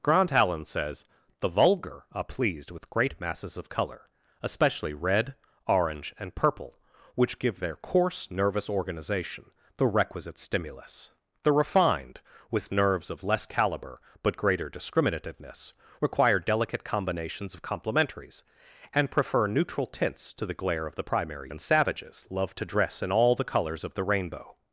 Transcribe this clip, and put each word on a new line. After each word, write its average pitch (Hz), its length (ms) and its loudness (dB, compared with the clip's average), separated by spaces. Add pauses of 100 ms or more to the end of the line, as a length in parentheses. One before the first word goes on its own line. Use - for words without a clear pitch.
Grant 175 300 4
Allen 90 320 4
says: 73 400 -4 (360)
"The 101 60 0
vulgar 95 640 4
are 95 120 -4
pleased 87 480 -4
with 85 180 -12
great 123 320 0
masses 85 340 -6
of - 140 -10
color, - 400 -4 (320)
especially 117 520 0
red, 98 420 0 (320)
orange, 80 500 0
and 95 160 -10
purple, - 460 -2 (340)
which - 260 0
give 117 200 -2
their 85 160 -4
coarse, - 560 0
nervous 98 380 0
organization 92 840 -4 (260)
the 135 80 2
requisite 92 540 0
stimulus. - 720 -6 (320)
The - 80 4
refined, 143 680 2 (300)
with 107 220 -2
nerves 98 380 2
of 80 140 -8
less 104 220 0
caliber, 76 540 -2 (240)
but 101 140 2
greater 87 320 2
discriminativeness, - 1040 -2 (260)
require 120 400 4
delicate 110 440 0
combinations 90 720 -4
of - 80 -14
complementaries 110 840 -4 (500)
and 143 180 2
prefer 127 360 2
neutral 131 400 0
tints - 460 -4
to - 120 -4
the 87 80 -6
glare 82 340 -2
of 76 80 -10
the 85 80 -4
primary 78 500 -4
and 76 100 -8
savages 127 680 0
love 95 260 -2
to 107 100 -4
dress 98 360 0
in 92 100 -2
all 120 240 6
the 127 80 -4
colors 82 400 -2
of 85 120 -8
the 95 80 -2
rainbow." 95 520 -2 (160)